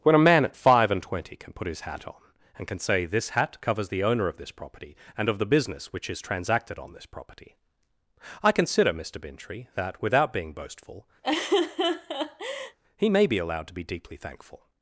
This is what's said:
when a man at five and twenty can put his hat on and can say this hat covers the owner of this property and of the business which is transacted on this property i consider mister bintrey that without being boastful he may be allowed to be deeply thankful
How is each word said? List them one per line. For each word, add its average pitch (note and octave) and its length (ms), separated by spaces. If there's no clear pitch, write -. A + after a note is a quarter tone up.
when D#3 120
a D#3 140
man D#3+ 160
at - 100
five A#2+ 340
and F#2+ 140
twenty - 340
can - 160
put - 160
his D#2+ 140
hat - 260
on - 140
and F#2+ 80
can G2 120
say F#2 260
this G2 260
hat - 300
covers G#2 280
the F#2+ 160
owner A2 240
of D#2+ 80
this - 160
property D2 440
and G#2+ 120
of G2+ 120
the G#2 120
business C3 400
which - 160
is F#2 120
transacted G#2+ 580
on C#2 140
this - 140
property - 500
i G#3 120
consider F3 400
mister F2 260
bintrey E2 560
that F#2 260
without B2+ 320
being D#2+ 200
boastful - 560
he A3 120
may G3+ 180
be A2+ 120
allowed E2 300
to F2 60
be F2 100
deeply F2 320
thankful - 500